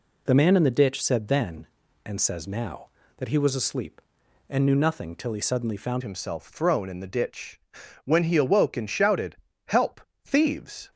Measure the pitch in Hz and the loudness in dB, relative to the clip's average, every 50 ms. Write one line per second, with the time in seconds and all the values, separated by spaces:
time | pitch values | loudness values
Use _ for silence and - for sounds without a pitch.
0 | _ _ _ _ _ - 127 139 147 175 196 185 160 135 123 139 143 131 - - | _ _ _ _ _ 4 4 6 6 6 6 6 6 4 4 4 2 2 2 -2
1 | - - 135 113 107 104 139 143 120 90 82 80 85 _ _ _ _ _ _ _ | 0 0 0 0 2 0 0 0 0 -4 -6 -12 -16 _ _ _ _ _ _ _
2 | _ - 101 95 - - 92 85 80 95 98 113 120 92 69 - - _ _ _ | _ -8 -4 -2 -2 -2 -2 -4 -6 -6 -4 -4 -4 -6 -8 -10 -14 _ _ _
3 | _ _ _ _ 135 107 135 151 143 143 127 135 - - - 139 98 78 _ - | _ _ _ _ -6 -2 0 2 2 2 0 0 -4 -2 -2 -4 -6 -6 _ -20
4 | _ _ _ _ _ _ _ _ _ _ - 135 139 139 135 139 151 160 - - | _ _ _ _ _ _ _ _ _ _ 0 2 2 4 4 4 2 0 0 -2
5 | 95 82 85 - - 123 110 104 - - 131 127 120 113 107 98 - 131 123 127 | -10 -10 -10 -6 -6 -4 -4 -4 -2 -2 -2 -2 -2 -2 -4 -4 -4 -4 -4 -4
6 | 127 107 92 - - 101 85 80 - - - - 156 175 156 117 95 95 90 90 | -4 -6 -10 -8 -8 -6 -8 -8 -10 -14 -8 -2 0 0 0 0 -2 -6 -8 -8
7 | 95 95 98 123 113 - - - - - - _ _ _ _ - - - - - | -10 -4 -2 -2 -2 -2 -6 -14 -16 -16 -20 _ _ _ _ -20 -20 -20 -20 -16
8 | _ 123 151 170 170 165 175 156 135 131 190 208 175 139 - 123 110 104 - - | _ 0 2 2 2 2 2 2 2 4 4 2 2 2 0 -6 -6 -6 -2 0
9 | 196 208 202 139 98 85 - - _ _ _ _ _ - - 240 - - _ - | 0 0 0 -2 -4 -8 -8 -14 _ _ _ _ _ 0 0 2 2 0 _ -14
10 | - _ _ _ _ - - 294 320 - 95 76 - - - - - - _ | -20 _ _ _ _ 0 2 2 2 2 0 -6 -10 -14 -16 -16 -18 -18 _